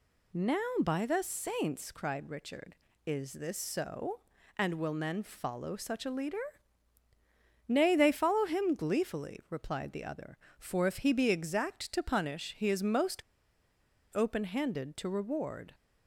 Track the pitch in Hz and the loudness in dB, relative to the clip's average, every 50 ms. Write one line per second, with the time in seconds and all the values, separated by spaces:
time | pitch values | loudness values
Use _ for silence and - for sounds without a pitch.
0 | _ _ _ _ _ _ - 175 185 214 294 392 453 494 508 427 214 170 156 170 | _ _ _ _ _ _ -2 0 2 2 2 2 0 0 0 2 2 2 2 0
1 | 214 233 311 381 370 - - - - 339 440 494 381 160 139 - - - - - | 2 0 0 0 0 -2 -6 -6 -6 -4 -2 0 0 -2 -2 -4 -10 -14 -12 -6
2 | - 151 135 143 147 151 151 147 - - - - - - - _ _ _ _ _ | -4 -4 -4 -4 -6 -8 -10 -10 -10 -12 -12 -12 -14 -16 -20 _ _ _ _ _
3 | _ 165 151 139 139 135 - 151 151 160 185 - - - - 170 151 - - - | _ -2 -2 -2 -2 -6 -8 -8 -8 -6 -6 -6 -6 -4 -4 -4 -4 -4 -6 -6
4 | - 349 440 - _ _ _ _ - - _ - 202 180 170 160 160 156 151 156 | -4 -4 -6 -6 _ _ _ _ -20 -12 _ 0 0 0 0 0 -2 -2 0 -2
5 | 156 156 165 202 208 - - - - 131 120 123 135 160 180 208 - - 226 - | -2 -2 -2 -4 -4 -6 -10 -6 -6 -6 -4 -4 -6 -6 -6 -8 -6 -6 -6 -6
6 | - 269 254 262 277 302 392 427 523 587 - _ _ _ _ _ _ _ _ _ | -4 -6 -4 -4 -4 -4 -4 -4 -6 -8 -10 _ _ _ _ _ _ _ _ _
7 | _ _ _ _ _ _ _ _ _ _ _ _ _ - 233 277 311 359 370 294 | _ _ _ _ _ _ _ _ _ _ _ _ _ 2 4 6 6 8 8 8
8 | 294 302 294 - 320 330 392 440 427 339 311 381 403 381 285 - 156 151 185 294 | 8 6 6 6 4 4 4 4 2 2 2 2 2 2 2 2 2 2 2 2
9 | 370 - - 151 147 - - - - _ 165 151 - - 156 135 143 143 - 151 | 0 0 -4 -8 -8 -8 -12 -14 -10 _ -10 -8 -6 -4 -4 -4 -4 -6 -8 -8
10 | - - 147 - - - - _ - - - - - - - 180 180 190 185 - | -8 -8 -8 -10 -12 -16 -18 _ -20 -20 -20 -18 -10 -2 0 2 2 2 2 4
11 | - 285 269 240 262 233 190 165 160 156 175 208 254 370 - _ - - - 359 | 4 4 4 6 6 4 4 2 0 0 0 0 0 0 -4 _ -10 -4 -2 -2
12 | - - 262 214 165 143 143 165 - - - - 208 208 196 185 190 208 214 254 | 0 2 2 2 2 0 -4 -6 -8 -10 -4 0 2 2 2 2 2 2 4 4
13 | 349 370 - - _ _ _ _ _ _ _ _ _ _ _ _ _ _ _ _ | 4 2 -2 -8 _ _ _ _ _ _ _ _ _ _ _ _ _ _ _ _
14 | _ _ - 196 226 226 - 214 214 180 185 262 302 269 180 135 131 143 151 - | _ _ 0 0 2 2 2 -2 -2 0 -2 0 0 0 0 -2 -4 -6 -8 -6
15 | - 180 190 202 202 214 285 311 202 135 113 - 113 - - _ _ _ _ _ | -4 -2 -2 -2 -2 -2 -2 -2 -2 -4 -6 -8 -12 -14 -18 _ _ _ _ _
16 | _ | _